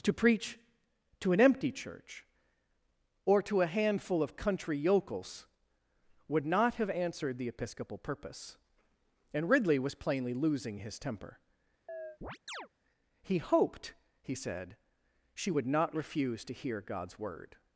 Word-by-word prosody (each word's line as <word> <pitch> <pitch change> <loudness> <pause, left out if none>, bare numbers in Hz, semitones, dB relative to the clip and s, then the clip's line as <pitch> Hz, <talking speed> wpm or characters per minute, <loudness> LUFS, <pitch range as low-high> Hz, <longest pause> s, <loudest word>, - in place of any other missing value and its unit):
To 205 - +3
preach 235 0 +3 0.6
to 190 - +1
an 180 - +6
empty 265 0 +7
church, - - -12 1.0
or 200 +1 +7
to 195 -1 +2
a 175 - +4
handful 195 -3 +1
of 145 - -6
country 175 -7 -2
yokels, 170 - 0 0.8
would 150 0 +1
not 215 +9 +4
have 220 -4 -1
answered 170 -7 -2
the 125 -1 -5
episcopal 115 - -8
purpose; - - -10 0.8
and 150 +3 -1
Ridley 180 - +6
was 140 +2 -3
plainly 125 -3 -2
losing 125 -6 -1
his 100 - -9
temper. - - -9 1.8
He 190 -3 0
hoped, 330 - +1 0.3
he - - -6
said, - - -7 0.6
she 195 - -2
would 145 -7 0
not 155 +4 +2
refuse 135 -7 -3
to 130 - -8
hear 115 -4 -5
God's 90 -2 -9
word. - - -10
165 Hz, 130 wpm, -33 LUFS, 135-200 Hz, 1.8 s, empty